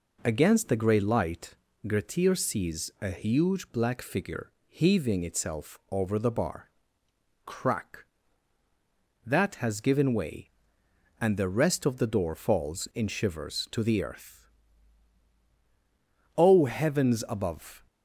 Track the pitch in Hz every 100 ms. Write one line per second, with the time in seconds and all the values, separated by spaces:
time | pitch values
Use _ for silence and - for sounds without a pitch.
0 | _ _ 123 110 170 226 - 117 113 107
1 | 101 117 85 85 - - _ _ 107 104
2 | - - 185 185 - 107 87 80 - _
3 | 101 92 107 131 175 190 - 117 117 127
4 | - 101 85 80 - _ _ - 165 202
5 | 127 92 85 - 92 78 - - _ 98
6 | 92 104 120 113 80 - - _ _ _
7 | _ _ _ _ - - 135 98 - -
8 | - _ _ _ _ _ _ _ _ _
9 | _ _ 110 147 196 - 117 104 131 139
10 | 139 113 78 - - _ _ _ _ _
11 | _ _ 113 101 95 98 160 - 147 127
12 | 120 110 82 80 - 95 73 87 - 123
13 | 107 - 107 80 73 - - - 110 107
14 | 65 - - - _ _ _ _ _ _
15 | _ _ _ _ _ _ _ _ _ _
16 | _ _ _ - 180 190 135 110 151 143
17 | 131 113 - 110 95 80 - - _ _